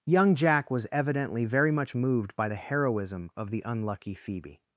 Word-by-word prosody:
Young 190 Hz, +4 st, +7 dB
Jack 150 Hz, -5 st, +3 dB
was 120 Hz, -4 st, -1 dB
evidently 140 Hz, -5 st, -1 dB
very 135 Hz, +7 st, +3 dB
much 145 Hz, -3 st, -1 dB
moved 120 Hz, -5 st, 0 dB
by 110 Hz, -1 st, -1 dB
the 105 Hz, -, -4 dB
heroism 100 Hz, -9 st, -2 dB
of 110 Hz, -2 st, -8 dB
the 110 Hz, -1 st, -5 dB
unlucky 105 Hz, -4 st, -5 dB
Phoebe. 90 Hz, -8 st, -11 dB
120 Hz, 175 wpm, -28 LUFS, 105-145 Hz, -, Young